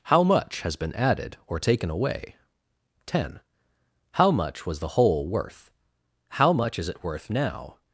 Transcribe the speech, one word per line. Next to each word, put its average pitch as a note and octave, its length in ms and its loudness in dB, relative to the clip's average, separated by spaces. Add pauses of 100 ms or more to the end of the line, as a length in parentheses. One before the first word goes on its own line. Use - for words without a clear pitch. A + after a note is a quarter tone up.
How E3 180 6
much - 380 2
has E2+ 140 -2
been E2 200 -4
added - 420 0 (100)
or E2 120 -4
taken A#2+ 320 0
away? - 460 -4 (680)
Ten. G2 340 -4 (720)
How F#3+ 200 4
much E2+ 340 -2
was D#2 140 -6
the D#2 160 -6
whole E2 320 4
worth? - 440 -6 (580)
How D3+ 220 2
much A#2 280 -2
is E2+ 80 -4
it - 160 -10
worth D#2 260 -8
now G#2+ 500 -6 (140)